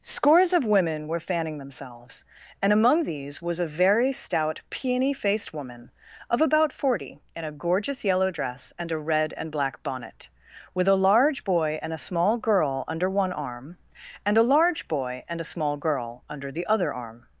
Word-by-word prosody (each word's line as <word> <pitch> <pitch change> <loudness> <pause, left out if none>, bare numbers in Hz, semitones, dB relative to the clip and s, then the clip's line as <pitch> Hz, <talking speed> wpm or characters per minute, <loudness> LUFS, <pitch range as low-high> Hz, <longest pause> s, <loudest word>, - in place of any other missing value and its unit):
Scores 340 +5 +6
of 350 -8 +3
women 165 -8 +1
were 165 +2 -2
fanning 165 -3 -3
themselves; 125 -3 -5 0.3
and 200 +1 +3
among 245 +10 +5
these 145 - -4
was 170 0 -2
a 175 - 0
very 195 - +3
stout 155 -11 0
peony 260 +1 0
faced 205 -7 -1
woman 125 -5 -10 0.4
of 235 - 0
about 310 -1 +3
forty 210 - -2 0.2
in 165 - -7
a 155 - -4
gorgeous 185 - -1
yellow 190 -1 +2
dress 130 -6 -3
and 170 -1 -5
a 160 - 0
red 155 0 0
and 160 - -6
black 140 -3 -3
bonnet, 130 -2 -7 0.5
with 185 0 0
a 195 0 +4
large 240 +10 +4
boy 160 -5 0
and 160 0 -4
a 155 -5 -2
small 180 +6 +1
girl 160 - +1
under 170 +4 -1
one 190 -2 0
arm, 140 +3 -8 0.5
and 210 +2 +4
a 230 +2 +4
large 320 +4 +3
boy 125 -4 -3
and 170 0 -4
a 165 - +1
small 150 -3 -1
girl 125 -6 -3
under 140 -2 -7
the 170 +5 -5
other 215 -2 +1
arm. 120 -1 -10
170 Hz, 185 wpm, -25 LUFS, 145-210 Hz, 0.5 s, Scores